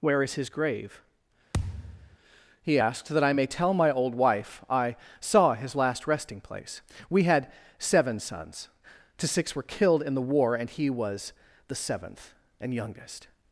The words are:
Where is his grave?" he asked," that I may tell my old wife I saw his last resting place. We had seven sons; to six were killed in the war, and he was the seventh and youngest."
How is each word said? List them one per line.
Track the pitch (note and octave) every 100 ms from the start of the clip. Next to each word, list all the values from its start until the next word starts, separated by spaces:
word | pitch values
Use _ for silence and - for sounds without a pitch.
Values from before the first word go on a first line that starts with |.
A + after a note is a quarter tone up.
Where | D#3 C#3
is | C3+
his | - C3
grave?" | - D#3 G#2+ G#2 - _ _ _ _ _ - - - - - - - _ - _ _
he | - C#3+
asked," | A2 A#2 -
that | D#3
I | C#3+
may | C#3+ C3+
tell | - F3+
my | F#3+ D#3+
old | C3 B2+
wife | A#2+ B2+ G#2+ - - -
I | C3 A#2+ A#2+ - -
saw | - G#3+ E3
his | A2+ C3+
last | C#3 B2+ A#2+ -
resting | D3+ - G2+
place. | - G2+ - - _ - -
We | F#3+
had | F3 D3+ B2+ - - _
seven | - F#3 B2+ G#2+
sons; | - F2 D#2+ - - _ - - _ -
to | E3
six | - -
were | D3
killed | - - G3 D#3+
in | D3+
the | C3
war, | B2+ C#3+ A#2+
and | A#2 A#2+
he | - C#3+
was | B2 G#2 G2+ - - _ _ _
the |
seventh | C3 - G#2 F2+ - - _ _ _
and | B2
youngest." | A#2+ G#2+ - - - - _ _